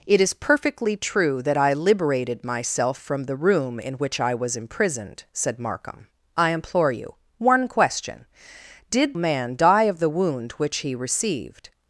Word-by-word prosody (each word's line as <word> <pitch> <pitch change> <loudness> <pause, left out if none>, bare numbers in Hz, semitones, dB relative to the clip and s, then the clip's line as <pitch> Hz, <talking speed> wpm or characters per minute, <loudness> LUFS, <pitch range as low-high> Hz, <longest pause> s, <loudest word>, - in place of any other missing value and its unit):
"It 205 0 +6
is 190 -1 +4
perfectly 285 -8 +1
true 150 -11 0
that 145 +1 +1
I 140 0 +4
liberated 140 - +1
myself 120 +2 -1
from 140 -2 -5
the 135 - -5
room 140 - +1
in 130 +4 -8
which 140 0 -3
I 120 +1 0
was 120 0 -3
imprisoned," 115 - -4
said - - -2
Markham. - - -9 0.3
"I 170 0 +4
implore 165 -1 +1
you, 115 - -9 0.2
one 255 +1 +4
question; - - 0 0.6
did 280 +5 +2
man 135 -7 -2
die 205 +7 +6
of 175 - -12
the 165 -1 +2
wound 150 -9 -2
which 150 +3 -2
he 140 -4 -4
received?" 125 0 -3
145 Hz, 160 wpm, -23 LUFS, 125-190 Hz, 0.6 s, It